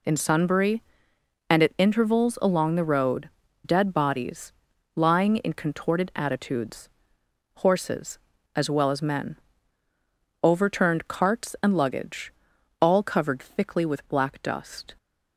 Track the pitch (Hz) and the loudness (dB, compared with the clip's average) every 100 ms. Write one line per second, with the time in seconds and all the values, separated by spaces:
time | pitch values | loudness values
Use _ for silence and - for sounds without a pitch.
0 | - 156 - 160 175 185 202 226 _ _ | -2 -2 2 2 2 2 0 -2 _ _
1 | _ _ _ _ _ 160 160 - 196 214 | _ _ _ _ _ 4 4 4 2 4
2 | 220 226 240 - 202 170 156 170 160 139 | 2 2 0 0 0 2 0 0 0 0
3 | 131 143 143 _ _ _ - 175 202 165 | 0 -2 -8 _ _ _ -2 0 2 0
4 | 143 135 120 - - _ _ _ _ - | 0 -2 -6 -10 -18 _ _ _ _ 0
5 | 160 170 202 214 - - 151 - - 170 | 2 4 2 0 -2 -4 -6 -4 -2 -2
6 | 185 - 143 135 - 123 113 - - _ | -4 -4 -4 -4 -4 -6 -6 -12 -20 _
7 | _ _ _ _ _ - 190 185 - - | _ _ _ _ _ -2 0 0 -2 -8
8 | - - _ _ _ - 147 147 139 139 | -10 -20 _ _ _ -6 -2 0 0 -2
9 | 151 143 - 156 _ _ _ _ _ _ | -4 -4 -8 -14 _ _ _ _ _ _
10 | _ _ _ _ 160 175 202 - 180 165 | _ _ _ _ 2 2 -2 2 0 0
11 | - - 185 226 - - 202 180 135 - | -6 0 0 0 -6 -2 0 2 0 -2
12 | - - - _ _ _ _ _ 170 190 | -10 -14 -16 _ _ _ _ _ 4 4
13 | 208 185 147 131 - - 202 180 165 143 | 2 -2 0 -4 -6 -6 -2 -2 -2 -4
14 | _ 139 135 - - - - - - - | _ -2 -2 -4 -8 -8 -10 -18 -20 -20
15 | _ _ _ | _ _ _